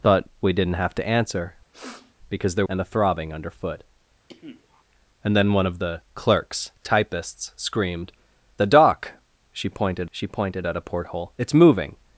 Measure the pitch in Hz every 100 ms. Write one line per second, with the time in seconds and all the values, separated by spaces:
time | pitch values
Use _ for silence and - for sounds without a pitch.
0 | 107 95 - _ 98 90 90 87 90 -
1 | - 117 113 95 87 - _ - - -
2 | _ _ - 98 98 87 98 92 90 113
3 | 101 80 80 78 78 - 87 82 - _
4 | _ _ _ - 156 - _ _ _ _
5 | _ _ 104 104 101 101 92 87 87 82
6 | _ - - 92 - - - _ - 110
7 | 107 87 - - - - - 113 92 87
8 | 87 _ _ _ _ - 104 143 147 80
9 | - - _ _ _ - 98 - 98 90
10 | 87 - 101 - 98 92 87 85 - 87
11 | 85 87 85 - - 151 170 98 76 -
12 | _